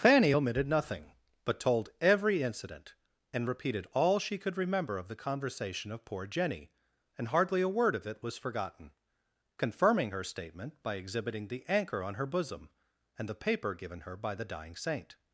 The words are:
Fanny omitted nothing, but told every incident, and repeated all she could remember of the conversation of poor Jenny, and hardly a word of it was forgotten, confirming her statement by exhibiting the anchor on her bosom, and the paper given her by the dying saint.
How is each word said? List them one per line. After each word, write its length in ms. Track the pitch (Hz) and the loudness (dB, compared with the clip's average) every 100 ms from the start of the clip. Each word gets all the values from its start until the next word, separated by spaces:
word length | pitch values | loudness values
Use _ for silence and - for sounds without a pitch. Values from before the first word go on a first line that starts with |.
Fanny 320 | 233 277 165 | 10 8 8
omitted 340 | 139 131 117 139 | 6 4 0 2
nothing, 460 | 156 - 87 76 _ _ _ | 0 0 -8 -8 _ _ _
but 160 | - - | -4 0
told 300 | 131 117 107 _ | 4 2 0 _
every 420 | 170 202 208 190 | 4 4 4 2
incident, 520 | 127 107 85 73 - - _ _ _ | 0 -4 -10 -12 -16 -20 _ _ _
and 120 | 123 120 | -2 0
repeated 400 | 123 139 107 87 | -2 -2 -2 -2
all 260 | 127 170 202 | 2 4 4
she 200 | - 196 | 0 -4
could 180 | 196 180 | -4 -2
remember 400 | 180 190 156 98 | 0 0 -2 -4
of 120 | 90 | -6
the 160 | 110 | -8
conversation 680 | 139 139 135 - 101 92 104 | -4 -4 -4 -4 -6 -6 -8
of 140 | 113 - | -10 -8
poor 200 | 98 98 | -8 -4
Jenny, 440 | 165 175 87 69 _ _ _ _ - | -2 -2 -4 -12 _ _ _ _ -8
and 100 | 113 | 0
hardly 320 | 156 185 185 | 2 4 2
a 80 | 185 | 2
word 260 | 202 233 | 2 2
of 120 | 120 107 | 0 -6
it 160 | 113 | -6
was 160 | 117 - | -8 -6
forgotten, 540 | 127 110 95 - 76 _ _ _ _ _ _ - | -4 -4 -4 -8 -20 _ _ _ _ _ _ -4
confirming 520 | 120 - 196 226 113 | -4 4 4 4 0
her 140 | 95 | -4
statement 580 | 92 - 82 82 123 _ | -6 -8 -10 -10 -12 _
by 120 | 117 | -6
exhibiting 540 | 101 95 117 110 107 101 | -6 -4 -2 -2 -4 -6
the 180 | 127 - | -8 -2
anchor 340 | 202 196 104 | -2 0 -4
on 120 | 92 | -4
her 120 | 104 139 | -4 -2
bosom, 440 | 175 151 76 73 _ _ _ _ - | -2 -2 -8 -12 _ _ _ _ -8
and 100 | 110 | -6
the 60 | |
paper 400 | 104 - 226 104 | -2 -2 0 -2
given 260 | 90 87 87 | -4 -8 -10
her 160 | 95 92 | -10 -6
by 180 | 107 | -6
the 120 | 98 - | -4 -6
dying 280 | 85 78 | -8 -10
saint. 440 | 90 165 147 - - _ | -6 -4 -4 -8 -20 _